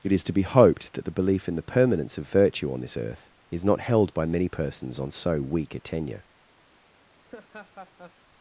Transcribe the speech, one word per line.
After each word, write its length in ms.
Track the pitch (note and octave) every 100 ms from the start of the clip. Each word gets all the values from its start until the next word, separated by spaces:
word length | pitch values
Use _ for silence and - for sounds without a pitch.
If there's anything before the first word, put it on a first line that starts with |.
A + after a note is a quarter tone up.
It 80 | G2
is 120 | F#2+
to 100 | -
be 80 | F#2+
hoped 520 | F#2+ C3+ G#2 - -
that 120 | -
the 60 | -
belief 360 | F2+ F#2 F#2+ -
in 80 |
the 60 | E2
permanence 560 | - B2+ B2+ F2+ C#2+ -
of 100 | D2
virtue 460 | G2 G2+ - C#2+
on 80 | B1+
this 160 | B1+ C2+
earth 320 | A1+ - - _ _
is 120 | E2+
not 180 | F#2+ -
held 320 | - A2+ F#2+
by 100 | -
many 240 | D#2+ F2 F2+
persons 500 | - C#2+ - C2 B1+
on 120 | C#2
so 300 | - F2 D#2
weak 320 | C2+ D#2+ D2
a 40 | -
tenure.) 460 | - E2 D2 G1+ _ _ _ _ _ _ _ _ _ _ _ A3+ G3+ G#3+ G3 - F#3 _ F3 _ _ _